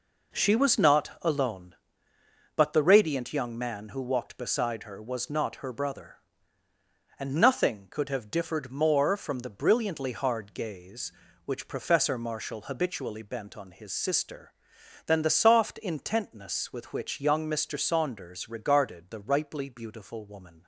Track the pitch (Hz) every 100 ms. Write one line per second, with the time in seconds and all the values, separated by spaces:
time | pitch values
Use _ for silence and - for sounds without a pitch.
0 | _ _ _ - - 226 269 - 165 147
1 | - - 170 143 127 95 90 - _ _
2 | _ _ _ _ _ - 147 156 147 208
3 | 160 139 120 147 120 117 123 104 107 135
4 | 123 127 - - 120 - 120 113 110 101
5 | 110 123 - 151 123 - 131 120 143 131
6 | 85 - _ _ _ _ _ _ _ _
7 | _ _ 139 143 233 240 151 107 98 -
8 | 135 135 107 160 - 120 127 135 156 147
9 | 147 202 - 127 120 101 151 240 214 165
10 | 135 117 135 113 101 - 113 95 90 117
11 | - - - _ - 131 - 131 - 170
12 | - 123 117 110 - 110 - 127 180 -
13 | 123 107 104 120 101 - 95 90 104 -
14 | - 175 - 78 80 _ _ - - -
15 | - 160 156 - 226 233 - - 202 151
16 | - 220 196 107 98 - - 123 - 131
17 | - - 139 156 156 151 - 147 - 165
18 | 156 101 87 90 - 113 123 143 135 87
19 | 92 107 104 143 156 147 139 120 110 107
20 | - 113 101 101 90 82